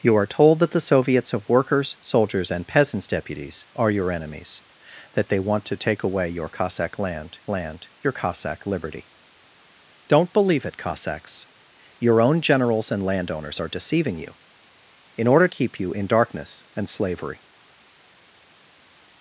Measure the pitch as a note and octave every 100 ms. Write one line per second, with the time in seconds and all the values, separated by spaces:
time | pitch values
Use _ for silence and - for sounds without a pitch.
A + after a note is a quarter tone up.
0 | A#2 G#2+ G2+ - D3+ D#3+ E3+ E3+ - C#3
1 | B2+ B2+ - A2+ - B2 C3+ C#3 C#3 -
2 | - A#2+ G#2 G2 F2+ F2 F2 D3 C#3+ G#2
3 | - E2+ - D2+ C#2+ - - - A2 G2+
4 | F2+ E2+ D#2 D2+ D#2+ - _ _ - -
5 | - - G#2 G2 F#2+ G#2 - C3 - G#2+
6 | G2 F#2+ F2 E2+ D#2 - F2+ - E2+ -
7 | F#2+ D#2 D#2 - - G2 D#2+ D#2+ - _
8 | C#3+ - F#2 F2 - D2+ G2+ F#2 D#2 C#2+
9 | - _ _ _ _ _ _ _ _ _
10 | - D3+ F3+ G#3+ G3 D3 - - F2+ D#2+
11 | - D#2 - - - _ _ _ _ _
12 | A#2 A2+ A#2+ E3 D#3+ C3+ B2 A2 - G#2
13 | F#2+ F#2+ F2+ D#2+ D2+ - E2 - - E3
14 | D3 E2+ - - _ _ _ _ _ _
15 | _ - A#2 C#3+ F3+ - A#2+ - F#2 -
16 | G2 A2+ A#2 E2 - - - - G2+ -
17 | G2 F2 C#2+ - _ _ _ _ _ _
18 | _ _ _ _ _ _ _ _ _ _
19 | _ _